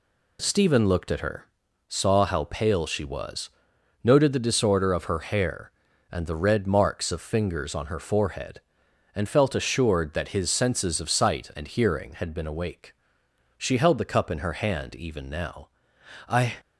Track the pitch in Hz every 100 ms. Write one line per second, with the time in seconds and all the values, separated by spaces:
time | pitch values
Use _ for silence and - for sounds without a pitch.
0 | _ _ _ - - 202 196 131 104 90
1 | - 73 - - _ _ _ _ _ -
2 | 101 98 101 90 76 - 110 95 78 -
3 | 71 73 - - - _ _ _ _ _
4 | 110 143 151 131 117 107 113 98 95 87
5 | - 82 - 104 87 - - _ _ _
6 | _ 87 82 80 98 107 98 101 95 -
7 | - 85 - 113 104 82 71 78 71 76
8 | - 104 101 73 - - _ _ _ _
9 | _ 98 104 151 135 104 - - 120 87
10 | 76 78 76 101 85 - 127 123 92 78
11 | 82 - 110 73 - - 76 - 110 73
12 | - 87 85 80 78 76 87 - - _
13 | _ _ _ _ _ _ - 127 165 131
14 | - 113 - 82 85 82 107 85 64 64
15 | 82 76 67 76 82 - - _ _ _
16 | - - - 117 123 - _